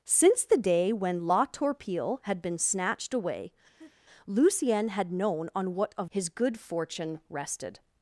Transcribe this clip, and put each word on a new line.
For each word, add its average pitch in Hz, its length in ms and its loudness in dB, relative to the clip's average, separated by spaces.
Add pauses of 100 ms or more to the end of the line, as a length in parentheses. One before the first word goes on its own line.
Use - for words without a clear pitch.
Since - 420 6
the 427 120 4
day 185 340 2
when 180 360 -2
La 190 180 4
Torpille 220 760 -4
had 190 180 -4
been 175 160 -6
snatched - 560 -2
away, 165 380 -4 (720)
Lucien 226 640 2
had 190 220 -2
known 180 420 -2
on 190 220 -2
what 196 220 -2
a 190 120 -4
his 190 180 -4
good 226 320 -2
fortune 160 600 -6 (100)
rested. 143 500 -8 (220)